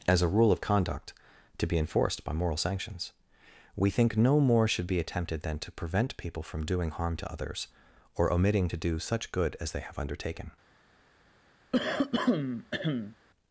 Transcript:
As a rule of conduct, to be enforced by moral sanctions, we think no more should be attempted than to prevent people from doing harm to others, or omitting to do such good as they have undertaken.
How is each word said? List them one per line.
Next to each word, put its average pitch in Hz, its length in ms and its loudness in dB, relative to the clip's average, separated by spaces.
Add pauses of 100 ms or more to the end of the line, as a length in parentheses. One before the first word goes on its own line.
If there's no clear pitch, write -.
As 90 160 6
a 87 40 4
rule 107 240 6
of 90 100 2
conduct, 87 520 0 (460)
to 95 80 2
be 85 100 0
enforced - 460 0
by 76 100 -4
moral 80 240 0
sanctions, - 540 -6 (640)
we 98 160 2
think 117 260 2
no 127 220 6
more 117 280 4
should 90 200 -2
be 90 120 0
attempted 82 440 -4
than 78 160 -4
to - 120 -10
prevent 95 460 -2
people 82 240 -8
from 80 240 -6
doing 87 240 -2
harm 85 280 -4
to - 140 -8
others, - 360 -8 (480)
or 85 180 2
omitting 95 340 4
to 87 100 -4
do 82 220 0
such - 340 -4
good 85 260 0
as 78 140 -6
they 73 80 -4
have - 180 -10
undertaken. 76 520 -6 (3000)